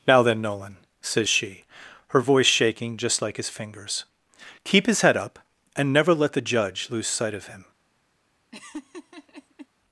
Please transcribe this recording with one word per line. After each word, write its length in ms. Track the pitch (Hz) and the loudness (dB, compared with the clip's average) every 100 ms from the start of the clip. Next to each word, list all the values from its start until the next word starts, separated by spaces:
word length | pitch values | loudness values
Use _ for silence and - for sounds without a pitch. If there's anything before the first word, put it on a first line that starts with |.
| - | 6
"Now, 160 | 131 | 6
then, 180 | 120 110 | 6 0
Nolan," 380 | 110 101 98 95 _ _ | -4 -8 -12 -20 _ _
says 300 | - - 101 | -4 -2 0
she, 380 | - 107 95 _ - - - _ | -2 -4 -14 _ -20 -20 -20 _
her 140 | 139 | 0
voice 240 | 120 135 123 | 4 4 4
shaking 500 | - 117 107 117 110 | 2 0 0 -10 -6
just 260 | 113 - | -4 -4
like 140 | 107 - | -4 -8
his 140 | - | -12
fingers, 560 | - 107 104 101 - - _ _ _ - - | -12 -14 -16 -10 -10 -10 _ _ _ -20 -18
"keep 220 | - 196 196 | 0 2 2
his 160 | 208 | 4
head 160 | - 107 | 4 4
up 220 | 98 - _ _ _ - | -4 -14 _ _ _ -4
and 160 | 143 | 2
never 220 | 139 156 | 2 4
let 180 | 160 147 | 2 2
the 100 | 143 | -2
judge 480 | 113 120 98 90 - | -2 -2 -2 -6 -8
lose 180 | 120 101 | -6 -6
sight 260 | - 110 | -4 -6
of 140 | 101 95 | -6 -14
him." 180 | 98 92 _ _ _ _ _ _ _ _ - - 302 _ 359 _ 339 _ - _ _ 285 _ _ | -20 -20 _ _ _ _ _ _ _ _ -20 -16 -16 _ -20 _ -20 _ -20 _ _ -20 _ _